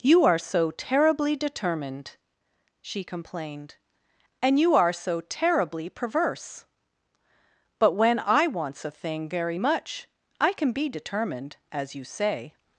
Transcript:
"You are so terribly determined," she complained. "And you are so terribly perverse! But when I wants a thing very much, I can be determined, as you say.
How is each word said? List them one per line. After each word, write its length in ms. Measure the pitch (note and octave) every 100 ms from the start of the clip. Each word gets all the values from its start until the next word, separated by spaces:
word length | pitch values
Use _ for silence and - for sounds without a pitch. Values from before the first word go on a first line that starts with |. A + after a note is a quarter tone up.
"You 220 | B3+ F4
are 140 | B3+ E3+
so 320 | - F3+ E3
terribly 640 | - - C4+ D#4 D4+ D4
determined," 800 | D4 D4 - F#3 D#3+ C#3 C3+ C#3 - _ _ _ _ _ _
she 220 | - G#3
complained. 720 | F3+ F3 D#3+ F3 D#3 D3 D3 - _ _ _ _ _ _
"And 180 | C4 C#4
you 140 | E4+
are 180 | C4+ F3
so 300 | F3 - E3+
terribly 680 | - - E4 D#4+ E3 D#3+ E3
perverse! 760 | - A#3 C#4+ E4+ C#3 - - _ _ _ _ _ _ _ _ _ _ _ _
But 140 | A3
when 260 | F#3+ A3+ A#3+
I 300 | - A#3+ E4
wants 360 | G3 C#3+ -
a 60 | D#3
thing 400 | - E3 D#3 D#3
very 300 | F3 E3+ E3+
much, 500 | A#3+ D#4+ - - - _ _ _
I 140 | E4
can 180 | G4 C#4+
be 160 | A#3 D4+
determined, 680 | D#3+ - G3+ A3 B2+ C#3 - _
as 240 | D3 C#3 C#3
you 100 | B2+
say. 480 | - G#3 C#3+ C3+ _ _